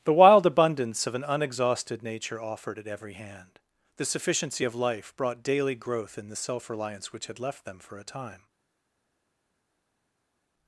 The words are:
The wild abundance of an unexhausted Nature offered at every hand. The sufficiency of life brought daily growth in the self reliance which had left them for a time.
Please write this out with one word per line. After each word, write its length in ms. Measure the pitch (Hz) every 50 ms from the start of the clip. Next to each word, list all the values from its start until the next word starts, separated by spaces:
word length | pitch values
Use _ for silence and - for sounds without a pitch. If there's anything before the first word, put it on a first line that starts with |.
| _
The 100 | - 151
wild 340 | 165 185 190 214 208 175
abundance 580 | 175 135 165 160 160 156 135 123 113 110 - -
of 80 | 127 113
an 100 | 123 143
unexhausted 760 | 147 143 151 151 135 120 117 123 123 123 - - - 117 110
Nature 400 | 110 113 110 110 - - 117 110
offered 380 | 113 110 110 - - - 107 110
at 80 | 107
every 260 | 107 104 101 110 104 92
hand. 460 | 92 110 101 101 95 92 92 _ - _ _ _ _ _ _ _
The 80 | - 147
sufficiency 600 | - - 143 - 180 165 - 175 143 - - 123
of 100 | 123 113
life 400 | 120 123 123 117 104 - - _
brought 260 | - 139 123 120 120 120
daily 320 | 143 139 143 139 135 131
growth 420 | 113 107 120 120 117 104 95 -
in 120 | - 107 104
the 80 | 107
self 320 | - - - 127 120 - -
reliance 420 | 117 107 107 107 104 98 - -
which 160 | - 110 -
had 100 | - 110
left 280 | 107 120 139 - - _
them 140 | - 95 92
for 180 | - - 107
a 80 | 101 101
time. 380 | - - 135 127 113 92 90 _ _ _ _ _ _ _ _ _ _ _ _ _ _ _ _ _ _ _ _ _ _ _ _ _ _ _ _ _ _ _ _ _ _ _ _ _ _ _ _ _ _ _ _ _